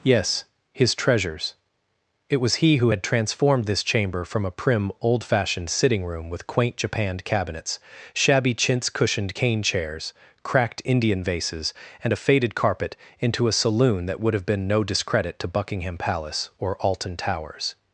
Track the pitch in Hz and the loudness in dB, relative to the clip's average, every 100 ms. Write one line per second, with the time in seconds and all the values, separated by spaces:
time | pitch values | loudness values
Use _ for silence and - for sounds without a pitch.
0 | 135 120 90 - - _ _ - 120 - | 4 4 2 -6 -8 _ _ 0 2 2
1 | - 120 92 78 - - _ _ _ _ | 2 2 0 -6 -10 -12 _ _ _ _
2 | _ _ _ 143 120 - 160 147 120 104 | _ _ _ 0 0 2 4 6 4 2
3 | - 120 110 - 143 135 104 101 - 120 | 0 0 0 2 2 4 2 -2 0 0
4 | 101 90 87 110 98 - - 113 98 - | 0 -4 -4 -2 -4 -2 0 2 0 -2
5 | 117 120 - 104 92 - 85 - 135 107 | 0 0 2 0 2 -4 -4 0 2 2
6 | 90 82 80 85 - - 120 - - - | -2 -6 -8 -8 -2 0 0 -2 -4 -2
7 | 101 90 - 104 87 80 - - - - | -2 -4 -2 -2 -2 -8 -10 -10 -12 -20
8 | - - - 135 127 117 - 127 - - | -10 -2 4 4 2 0 0 0 -2 0
9 | 123 - 98 - 127 110 101 95 78 80 | 0 0 -4 0 0 0 0 -2 -4 -8
10 | - _ - _ - 135 113 - - 127 | -12 _ -20 _ 0 2 2 -2 0 2
11 | 113 92 92 85 - 82 78 - - - | 4 2 0 -2 -4 -6 -8 -10 -20 -6
12 | 120 104 - 139 120 - 113 92 87 - | -2 0 4 4 2 0 0 0 -6 -8
13 | - _ 120 - 117 - 117 107 131 95 | -20 _ -2 0 0 2 0 4 2 2
14 | 87 - 110 104 92 101 95 107 101 98 | -2 -2 0 0 -2 -2 2 0 0 -4
15 | - 117 85 - 90 101 - 101 90 87 | 0 -2 -2 -6 -4 -2 -2 -6 -6 -6
16 | - 87 76 - - _ 95 - 101 95 | -4 -4 -4 -8 -10 _ -6 -2 -2 -2
17 | 95 87 - 85 76 - - - _ | -6 -6 -4 -4 -6 -10 -10 -10 _